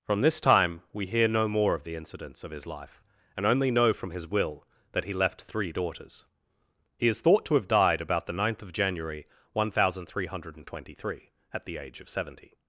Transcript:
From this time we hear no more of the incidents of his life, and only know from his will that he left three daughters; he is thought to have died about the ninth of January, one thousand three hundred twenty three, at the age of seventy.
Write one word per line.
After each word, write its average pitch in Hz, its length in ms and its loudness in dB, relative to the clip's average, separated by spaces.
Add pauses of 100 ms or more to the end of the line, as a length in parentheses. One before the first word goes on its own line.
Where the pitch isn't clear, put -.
From 104 180 0
this 151 200 2
time 92 400 4 (100)
we 101 140 -4
hear 113 220 2
no 110 200 2
more 104 280 2
of 76 80 -8
the 82 120 -8
incidents 78 480 -10
of 85 80 -10
his 73 140 -10
life, 73 380 -12 (340)
and 98 80 -2
only 131 240 4
know 120 240 4
from 95 160 -6
his 85 180 -8
will 85 360 -2 (300)
that 92 100 0
he 101 100 -8
left 92 300 0
three 101 280 -4
daughters; - 540 -6 (720)
he 120 100 2
is 113 140 0
thought 190 240 4
to - 80 0
have 117 140 2
died 95 340 4
about 85 240 0
the 90 80 -6
ninth 107 300 -2
of 92 100 -14
January, 82 540 -4 (260)
one 107 160 0
thousand 95 380 0
three 98 180 -4
hundred 82 400 -10
twenty 73 320 -12
three, 90 320 -8 (240)
at - 120 -8
the 82 120 -8
age 67 240 -12
of - 80 -16
seventy. - 460 -8 (160)